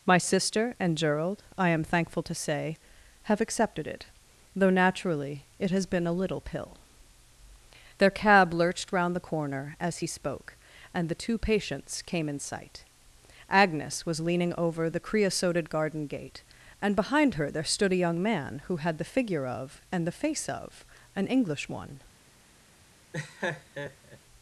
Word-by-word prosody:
My 185 0 +9
sister 190 +7 +2
and 170 -4 +1
Gerald, 160 +5 0
I 185 -2 +4
am 160 -1 +2
thankful 170 0 0
to 170 - -7
say, 150 0 -3 0.5
have 215 0 +2
accepted 225 -1 0
it, - - -10 0.5
though 190 0 +6
naturally 180 -7 +2
it 200 -2 -1
has 190 -2 +1
been 180 -2 0
a 170 - 0
little 185 +2 -2
pill." - - -10 1.2
Their 195 -1 +7
cab 195 -3 +8
lurched 175 +2 0
round 175 -1 +1
the 180 - -6
corner 145 -1 -5
as 170 -3 -3
he 170 - -4
spoke, - - -8 0.4
and 175 -2 -1
the 170 - -3
two 230 +4 -3
patients 200 -11 -2
came 165 -5 -3
in 140 -1 -6
sight. - - -10 0.7
Agnes 175 -7 +4
was 165 -2 -2
leaning 175 +1 +1
over 165 -1 0
the 170 +1 -3
creosoted 180 -5 +1
garden 155 -1 -2
gate, 135 -1 -12 0.4
and 200 0 +2
behind 270 +3 +4
her 145 -3 -1
there 155 - -4
stood 195 +6 +2
a 180 -1 +3
young 170 0 +1
man 180 -9 -2
who 185 -1 -2
had 165 0 -2
the 170 - -4
figure 175 - -1
of 130 +2 -9
and 175 -3 0
the 175 - -5
face 300 -1 -2
of - - -9 0.3
an 195 0 -2
English 240 - +1
one. 140 -2 -11
175 Hz, 155 wpm, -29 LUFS, 155-195 Hz, 1.2 s, My